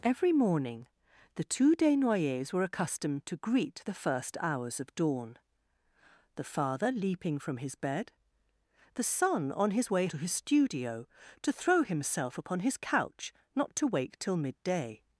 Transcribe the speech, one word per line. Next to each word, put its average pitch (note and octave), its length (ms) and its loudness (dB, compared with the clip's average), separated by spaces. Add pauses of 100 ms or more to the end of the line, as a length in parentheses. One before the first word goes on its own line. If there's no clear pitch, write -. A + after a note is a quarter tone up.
Every D4 300 4
morning D#3 540 2 (480)
the E3+ 80 -4
two D4 320 4
Desnoyers G#3+ 760 2
were F#3 120 2
accustomed D#3+ 640 -2
to E3+ 100 -6
greet - 480 -2
the G#3 80 -4
first C3 480 -4
hours B2+ 380 -2
of C3 160 -8
dawn B2+ 440 -2 (960)
the - 80 -6
father C#3+ 480 0
leaping F3+ 480 -2
from C3+ 160 -4
his C3 180 -8
bed, D3 380 -4 (840)
the B3 80 -4
son, A#3+ 480 0
on G3+ 220 0
his A#3+ 180 0
way F#3 160 2
to F3+ 100 -4
his E3+ 160 -4
studio B2 760 0 (340)
to D4 120 0
throw F4 300 4
himself D3 540 -2
upon F3+ 220 -4
his A#3+ 180 0
couch - 540 -2 (240)
not - 220 -2
to D4+ 100 2
wake D3 320 -2
till F#3+ 160 -2
midday. C#3+ 680 -4 (160)